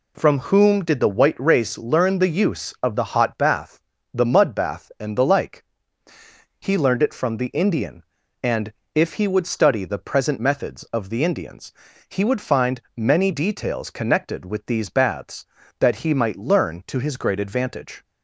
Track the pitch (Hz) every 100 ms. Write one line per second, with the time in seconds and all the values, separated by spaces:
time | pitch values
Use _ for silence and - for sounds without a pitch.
0 | _ - 151 143 - 196 208 208 175 139
1 | 110 98 143 - 143 139 110 - 117 156
2 | 185 190 185 160 190 90 - - 123 110
3 | 110 117 113 - 143 - - - _ _
4 | _ 120 120 170 180 104 85 78 _ -
5 | 107 107 139 190 - - _ _ _ _
6 | _ - - - _ _ - 196 135 123
7 | 147 - 120 110 123 147 202 165 85 67
8 | _ _ _ _ 123 113 107 _ _ 151
9 | 165 - 208 190 170 - 151 117 92 101
10 | - 139 135 139 123 147 85 64 - 117
11 | 95 117 170 170 73 - - _ - _
12 | _ - 208 254 - 135 123 127 _ -
13 | 113 165 196 143 180 214 101 67 - -
14 | 113 156 - 80 87 104 - 113 101 -
15 | 127 73 - - - _ - _ 127 117
16 | 160 139 117 85 117 190 98 85 - 131
17 | 143 131 110 95 101 123 127 - 147 -
18 | _ _